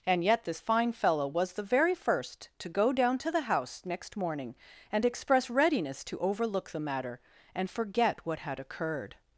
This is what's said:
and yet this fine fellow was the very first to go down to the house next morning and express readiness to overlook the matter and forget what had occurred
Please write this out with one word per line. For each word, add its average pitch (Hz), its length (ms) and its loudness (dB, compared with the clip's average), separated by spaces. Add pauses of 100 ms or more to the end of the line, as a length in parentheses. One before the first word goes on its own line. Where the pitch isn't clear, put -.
and 180 180 2
yet 220 220 4
this 165 140 -4
fine 226 340 0
fellow 156 340 2
was 170 260 0
the 208 100 -6
very 294 320 2
first - 540 -2 (120)
to - 80 -10
go 202 240 2
down 254 260 2
to 320 140 -2
the 320 100 2
house 175 420 -2
next - 320 -6
morning 151 400 -4 (360)
and 214 120 0
express 247 460 2
readiness 247 540 2
to - 140 -8
overlook 196 520 -2
the 156 100 -6
matter 131 400 -4 (340)
and 185 140 -2
forget 226 560 0
what 160 160 -4
had 139 180 -6
occurred 139 580 -6 (200)